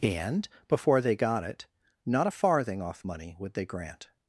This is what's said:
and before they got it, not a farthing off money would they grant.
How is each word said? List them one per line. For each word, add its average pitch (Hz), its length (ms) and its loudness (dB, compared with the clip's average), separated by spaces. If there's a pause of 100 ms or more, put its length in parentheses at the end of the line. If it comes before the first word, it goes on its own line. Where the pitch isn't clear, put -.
and 107 460 -2 (200)
before 135 340 4
they 120 140 2
got 113 280 0
it, - 240 -12 (380)
not 135 220 2
a 196 40 0
farthing 135 520 2
off 85 240 -8
money 85 360 -8
would 98 160 -8
they 98 100 -2
grant. - 440 -10 (200)